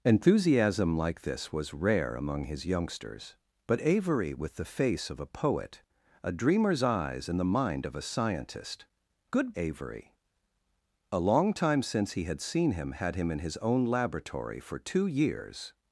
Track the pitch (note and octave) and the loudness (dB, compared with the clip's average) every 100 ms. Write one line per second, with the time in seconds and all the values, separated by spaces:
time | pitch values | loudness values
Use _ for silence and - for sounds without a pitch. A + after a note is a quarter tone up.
0 | B2 G#2+ F3 G#3+ F3 B2+ G#2+ G2 F2 D#2+ | 6 6 8 6 6 6 4 4 2 4
1 | E2 E2 - B1+ - D#2 D2+ D2 F#2+ G2+ | 0 -2 -6 -6 -6 -6 -6 -2 2 2
2 | B1+ A#1+ D2 D2 C2 D2 E2 F2+ E2+ - | 0 -2 -4 -2 -4 -6 -2 -2 -2 -6
3 | G#1+ G#1+ - - _ _ - A#2+ D3+ G3+ | -12 -12 -16 -20 _ _ -2 0 4 2
4 | F#3 C#3 D#2+ C2 D#2 - E2 - C3+ D#2+ | 2 0 0 -2 -6 -6 -8 0 2 2
5 | - C#2+ C#2+ - D3+ E2+ - - _ _ | -4 -8 -10 -2 0 0 -4 -16 _ _
6 | _ _ F2+ E2+ A#2+ G3+ G#3 D3+ B2+ G#2+ | _ _ -6 0 2 4 4 2 2 2
7 | C#2+ B1+ C2+ F2 F2+ A2 B2 C#2 C#2 C#2 | -2 -4 -2 0 2 2 2 -2 -4 -6
8 | - - A2+ E2 A#1+ - - - - _ | -6 -2 0 -2 -6 -12 -12 -14 -16 _
9 | _ _ _ B3 C4 G#3+ D#2+ D2+ C2 A1 | _ _ _ -2 -2 -2 -4 -4 -10 -10
10 | - _ _ _ _ _ _ _ _ _ | -14 _ _ _ _ _ _ _ _ _
11 | _ F#2 F2+ B2 G3+ - E3 C#3+ - A2+ | _ 0 4 4 2 2 2 2 0 -2
12 | G2+ - E2+ D#2 - D#3+ E3+ F2 C#2 C#2+ | -2 -2 -4 -6 -2 0 0 0 -6 -4
13 | F#2 F2+ E2+ D2+ E2 - A2 B2+ A#2+ B2 | -4 -2 -2 -2 -4 -4 0 2 2 0
14 | A#2+ D#2 - C#2 A1+ A1 - D#2 - F#3 | -2 -4 -6 -8 -6 -10 -10 -12 -2 0
15 | G3 C#3 C#3+ C2 G1+ - - _ _ | 0 2 0 0 -10 -14 -16 _ _